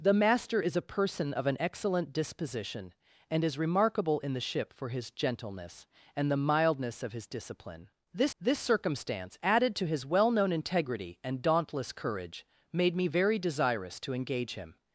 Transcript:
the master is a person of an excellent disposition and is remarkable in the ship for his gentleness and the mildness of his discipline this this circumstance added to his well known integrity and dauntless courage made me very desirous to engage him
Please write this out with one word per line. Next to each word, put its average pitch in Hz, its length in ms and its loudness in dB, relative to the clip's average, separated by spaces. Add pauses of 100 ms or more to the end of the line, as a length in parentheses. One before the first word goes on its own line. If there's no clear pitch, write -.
the 196 140 6
master 220 440 4
is 170 160 0
a 175 60 4
person 190 500 -2
of 131 140 -2
an 135 140 2
excellent 175 540 -2
disposition 117 800 -4 (360)
and 160 140 2
is 143 140 0
remarkable 170 640 2
in 143 100 -2
the 127 80 -2
ship 120 320 -4
for - 160 -8
his 120 220 -6
gentleness 104 800 -6 (280)
and 143 160 0
the 139 60 2
mildness 143 680 2
of 107 80 -6
his 113 160 -8
discipline 95 640 -10 (240)
this 247 260 2
this 233 180 2
circumstance 131 840 -2
added 226 320 2
to 190 100 -2
his 151 180 -2
well 190 280 4
known 202 200 2
integrity 127 720 -2
and 131 200 -4
dauntless 160 480 2
courage 95 520 -6 (280)
made 175 240 2
me 180 100 2
very 190 320 2
desirous 131 640 0
to 131 140 -4
engage 127 420 -2
him 82 200 -12 (180)